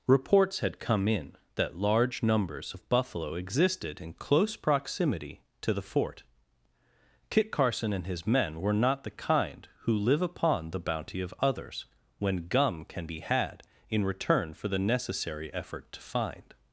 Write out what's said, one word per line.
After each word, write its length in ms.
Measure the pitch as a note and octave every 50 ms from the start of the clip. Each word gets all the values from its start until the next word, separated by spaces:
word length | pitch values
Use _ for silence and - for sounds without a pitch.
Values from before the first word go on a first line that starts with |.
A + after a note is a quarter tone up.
| _
Reports 520 | - C3 C3+ - - G3 G3 F#3+ F#3+ - -
had 200 | - F#2 D2+ _
come 280 | - - A2+ G2+ G2
in 280 | G#2+ A2+ F2+ C#2+ - - - _ _ _
that 200 | - F2+ D#2 -
large 480 | E2+ G2+ G#2 G#2+ A#2 B2 B2+ - - -
numbers 500 | A2+ A2+ G#2+ G2+ E2+ D2 C#2 - -
of 160 | - F#2+ _ _
buffalo 460 | A#2+ B2 B2+ - - F2 D#2+ D2 D#2
existed 680 | F2+ F2+ F#2 F#2+ C3 F3 F#3 - - - D#2+ D2 -
in 120 | D#2+ E2
close 440 | E2 _ - - C#3 D#3 G#3 G#3+ -
proximity 880 | - - D#3+ D3 C3+ - - - - F3+ D#3 G#2 D#2+ C#2+ C#2+ D2+ - _ _ _ _
to 120 | - -
the 100 | G2+ G2
Fort. 400 | - - - D3 A2 D2+ - - - _ _ _ _ _ _ _ _ _ _ _ _ _ _ _ _ _ _ _ _ _
Kit 200 | - G#3+ F3+ G#3+
Carson 420 | - - C3+ B2 - - - G#2+
and 140 | G2+ F#2 E2
his 200 | F#2 F2+ E2+ -
men 340 | G#2+ A#2+ C3+ G#2 D#2+ D#2 E2
were 120 | F2+ G#2
not 300 | G#2 G#2 A#2 B2+ C#3 C3+
the 80 | - G#2
kind 580 | - - - - D#3+ C#3+ G#2 D2+ C2+ - - - _ _
who 160 | - - A2
live 260 | G#2 G2+ A#2 C#3 D#3+
upon 480 | F3+ E3+ - - - E3 C3+ E2+ D#2+ D#2+
the 80 | E2 F#2
bounty 420 | E2+ E2 D#2+ D#2+ D#2 - - F#2
of 140 | F#2 F2+ - -
others 440 | - C#3 B2 E2+ C2+ C2 - - - _ _ _ _ _ _ _
when 280 | G#2 G2 F#2+ F2+ E2+
gum 380 | F2 - B2+ C#3+ B2 F2+ D#2 D#2
can 220 | - - - E2+
be 140 | D#2+ E2 D#2+
had 420 | - - B2+ C3 G#2 D2+ - - - _ _ _ _ _
in 160 | A2 G#2+ G2+
return 480 | F#2+ F#2 - - - E3 C3 F2 D#2+
for 160 | E2 - - G2+
the 100 | G2 F#2+
necessary 760 | F#2+ G#2 A#2+ B2 - - G2 - - E2 D#2 D2+ D#2+ D2
effort 380 | - F#2 F2 - - C#2 - _
to 80 | - -
find. 540 | - - - B2 A2+ F#2 - - - _ - _ _ _